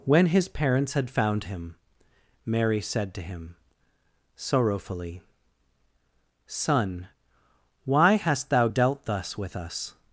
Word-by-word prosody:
When 160 +6 +6
His 185 +1 +3
parents 140 -4 0
had 135 -4 -1
found 105 -4 0
Him, 85 -4 -10 0.7
Mary 110 -1 0
said 105 -2 -3
to 100 - -8
Him, 85 -1 -12 0.8
sorrowfully, 95 -7 -2 1.3
"Son, 90 -1 -1 0.8
why 160 +9 +6
hast 150 -8 0
Thou 120 -1 +4
dealt 130 +4 +1
thus 100 -4 -4
with 100 -2 -7
us? 85 -2 -6
110 Hz, 115 wpm, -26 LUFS, 95-135 Hz, 1.3 s, When